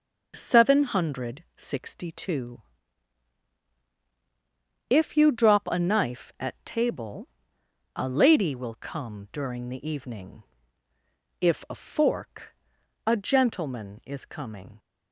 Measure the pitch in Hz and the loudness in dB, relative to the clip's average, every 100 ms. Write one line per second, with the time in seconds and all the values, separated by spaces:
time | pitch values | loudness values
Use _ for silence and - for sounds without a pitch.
0 | _ _ _ - - 240 226 277 277 196 | _ _ _ -10 4 6 6 4 4 0
1 | 165 135 120 143 _ - - 135 - - | 0 -2 -6 -8 _ -18 -6 -6 -6 -10
2 | 170 - - 147 120 120 _ _ _ _ | -8 -6 -4 -4 -4 -12 _ _ _ _
3 | _ _ _ _ _ _ _ _ _ _ | _ _ _ _ _ _ _ _ _ _
4 | _ _ _ _ _ _ _ _ _ 285 | _ _ _ _ _ _ _ _ _ 2
5 | - - 302 233 226 208 - 175 175 214 | 4 4 4 6 4 4 2 -2 0 0
6 | 131 127 - _ 127 - - 226 240 147 | -2 -6 -14 _ -8 -6 -8 -2 -2 -2
7 | 110 127 262 _ _ _ _ _ _ - | -8 -8 -14 _ _ _ _ _ _ -6
8 | 131 131 269 302 180 123 123 110 - 160 | -4 4 6 6 2 -2 -6 -8 -10 -8
9 | 120 104 101 - 135 123 123 127 156 147 | -8 -10 -10 -6 -4 -4 -6 -6 -6 -6
10 | 127 110 92 104 - _ _ _ _ _ | -6 -10 -10 -16 -20 _ _ _ _ _
11 | _ _ _ _ 175 156 - - - - | _ _ _ _ 2 2 -6 -14 -6 2
12 | 302 - - - - _ _ _ _ _ | 2 2 -8 -18 -20 _ _ _ _ _
13 | - 226 - 269 254 - 147 123 101 104 | -2 -2 2 2 2 0 -6 -6 -8 -12
14 | - 139 - - 123 104 98 104 _ _ | -10 -10 -10 -10 -8 -10 -14 -18 _ _
15 | _ | _